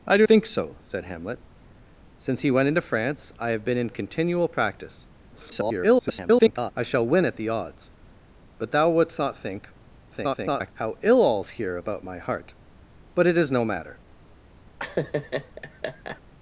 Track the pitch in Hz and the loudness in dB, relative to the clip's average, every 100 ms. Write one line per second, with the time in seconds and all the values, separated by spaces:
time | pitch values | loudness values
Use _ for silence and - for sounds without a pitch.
0 | - 202 214 220 - - 78 - - 95 | 4 6 8 6 6 -4 -4 -10 -10 -8
1 | 87 85 90 127 - - - - - - | -8 -10 -8 -10 -14 -20 -20 -20 -20 -20
2 | - - - 123 147 127 139 160 - 113 | -20 -10 -4 0 2 4 4 2 0 -2
3 | 120 147 - - 117 113 110 123 117 - | -2 -4 -12 -8 -4 -2 -2 -2 -2 -6
4 | 101 - 170 175 165 - 107 - - - | -8 -2 -2 0 -2 0 -2 -2 -16 -18
5 | - - - - - - 104 104 185 254 | -20 -20 -20 -18 -12 -4 -2 0 4 4
6 | - - 92 240 226 - 110 - 120 131 | 2 -6 2 4 4 2 -6 -4 -2 0
7 | 117 180 143 - 110 113 82 - - - | 2 2 2 -2 -4 -4 -6 -14 -20 -20
8 | - - - - - - 113 147 160 165 | -20 -20 -20 -20 -20 -10 -2 2 4 4
9 | 160 - 139 - 110 98 - - - - | 2 0 -4 -4 -10 -10 -14 -20 -20 -20
10 | - - 113 131 104 135 - - 113 - | -16 -6 -6 -4 -4 -4 -6 -6 -8 -2
11 | 196 254 165 104 92 - 98 90 87 101 | 4 6 6 2 -4 -6 -6 -4 -6 -8
12 | 92 90 - 101 - - - - - - | -10 -10 -6 -6 -8 -20 -20 -20 -20 -20
13 | - - 175 170 147 127 113 92 76 - | -6 2 2 4 2 2 0 -2 -8 -18
14 | - - - - - - - - - - | -20 -20 -20 -20 -20 -20 -20 -14 -6 -6
15 | 160 151 - 139 - - - - - - | -4 -6 -6 -8 -8 -20 -20 -12 -12 -12
16 | - - - - | -14 -14 -18 -20